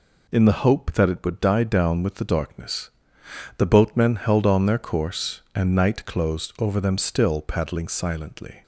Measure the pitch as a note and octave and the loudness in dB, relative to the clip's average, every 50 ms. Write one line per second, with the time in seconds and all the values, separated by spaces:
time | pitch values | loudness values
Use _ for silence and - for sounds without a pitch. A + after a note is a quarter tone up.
0 | _ _ _ _ _ _ - A#2+ A2 G#2+ G2 - - B2+ C3+ - - - - - | _ _ _ _ _ _ 2 4 6 6 4 4 4 2 2 2 0 -4 0 2
1 | G2+ F#2 F2+ - - F#2 F2 - - G2 G2+ A2+ A#2+ G#2+ A2 F#2 F2 E2+ E2+ E2+ | 2 2 0 -2 -4 -6 -4 0 0 2 2 2 0 0 0 2 2 2 0 0
2 | F2+ G2 - - A2+ - F2 D#2 D2 - - - - - - - - - _ _ | -2 -4 -4 -6 -4 -2 -2 -2 -2 -6 -12 -18 -12 -10 -10 -10 -10 -14 _ _
3 | _ _ _ _ _ - - - - - - - G#2+ F2 A2 G#2 G#2+ - - A#2+ | _ _ _ _ _ -20 -18 -18 -18 -18 -2 -2 0 6 6 6 6 6 2 0
4 | A#2 A#2 A#2 G2+ - A#2 G#2+ G#2+ G#2 G#2 G2 F#2+ F#2+ G2+ A2 A#2 - - - D#2+ | 2 2 0 -2 0 2 2 2 4 4 2 2 2 0 -2 -4 -4 -4 -4 -4
5 | D#2 E2+ - - - - - - _ _ _ - F#2+ F#2 F#2 F#2 F#2 G2 G#2+ - | -4 -4 -6 -8 -10 -10 -10 -14 _ _ _ -2 0 2 2 2 2 2 0 -4
6 | - - - F2+ E2 D#2+ D#2+ E2 - - _ - A#2 G#2 G2 G2+ F#2 G2 F#2+ F#2 | -10 -8 -4 -2 -2 -2 -2 -4 -8 -12 _ -4 -4 -2 -2 -2 -2 -2 -2 -2
7 | - - _ - A#2 F2+ D#2 D2+ - - - F2+ E2 - F2+ E2+ E2+ E2 - - | -6 -4 _ 0 0 2 0 -2 -6 -6 -4 -4 -4 -4 -6 -8 -6 -8 -8 -6
8 | - F2 E2 D#2 D#2 - - - - - - - _ | -4 -4 -6 -6 -10 -14 -14 -16 -18 -18 -18 -20 _